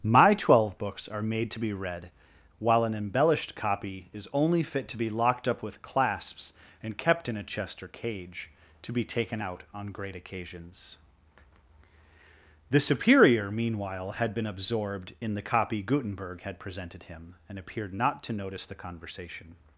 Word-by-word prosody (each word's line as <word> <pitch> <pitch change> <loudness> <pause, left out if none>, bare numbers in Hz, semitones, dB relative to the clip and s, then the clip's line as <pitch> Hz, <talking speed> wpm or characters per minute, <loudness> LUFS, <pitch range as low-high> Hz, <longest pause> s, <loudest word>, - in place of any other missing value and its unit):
My 125 - +9
twelve 110 - +5
books 100 -2 -5
are 105 0 -6
made 110 0 -2
to - - -6
be 110 -2 -2
read; 90 -2 -7 0.5
while 115 +1 +4
an 110 -1 -2
embellished 130 +10 +2
copy 95 -3 -4
is 105 -1 -9
only 160 +4 +3
fit 140 -4 -4
to - - -6
be 115 -1 -2
locked 120 +3 +1
up - - 0
with - - -10
clasps, - - -1 0.3
and 110 -2 -8
kept 170 +3 +2
in 115 - -3
a 100 - -7
chest - - -6
or - - -11
cage, 95 -6 -8 0.3
to 90 - -9
be 120 -1 -1
taken 115 -1 -3
out 90 -3 -7
on 100 0 -9
great 100 -1 -9
occasions." 90 -1 -11 1.7
The 145 - +6
Superior 145 - +7
meanwhile 100 -4 -3
had 115 0 -2
been 110 +1 -3
absorbed 100 -1 -4
in 110 -3 -4
the 105 - -4
copy 105 +1 +1
Gutenberg 100 -7 -3
had 100 -3 -9
presented 95 -2 -10
him, 85 +1 -17
and 100 - -10
appeared 95 +1 -8
not 95 - 0
to 115 - -4
notice 95 -3 -4
the 100 - -13
conversation. 85 -1 -10
105 Hz, 165 wpm, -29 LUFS, 95-115 Hz, 1.7 s, My